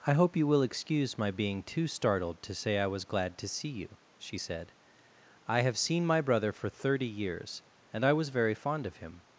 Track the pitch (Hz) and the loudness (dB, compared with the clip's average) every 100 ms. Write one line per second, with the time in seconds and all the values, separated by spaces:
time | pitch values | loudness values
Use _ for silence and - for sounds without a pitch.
0 | - 147 180 165 147 147 127 - - 151 | 4 4 4 4 4 4 4 -2 -2 0
1 | 131 - 104 95 104 98 - - 165 - | 0 0 -2 0 -2 -2 -4 -2 -2 0
2 | 117 98 87 85 - 92 110 101 98 98 | 2 2 0 -6 -10 -6 0 2 0 -2
3 | 92 101 92 87 101 - 151 117 82 - | -2 -2 -2 -4 -10 -8 -8 -8 -10 -14
4 | _ _ - 92 - 85 85 _ _ - | _ _ -12 -10 -8 -8 -8 _ _ -20
5 | - - - - - 120 127 110 - 165 | -20 -20 -20 -14 0 2 2 0 -2 0
6 | 170 160 135 117 107 - 104 - 135 135 | 2 2 4 2 2 -2 -6 -2 0 0
7 | 123 104 98 85 - - _ _ _ 110 | -2 -4 -4 -4 -8 -14 _ _ _ 0
8 | 135 151 151 127 113 107 143 151 107 - | 2 2 0 2 2 0 -4 -4 -6 -8
9 | 82 87 _ | -14 -16 _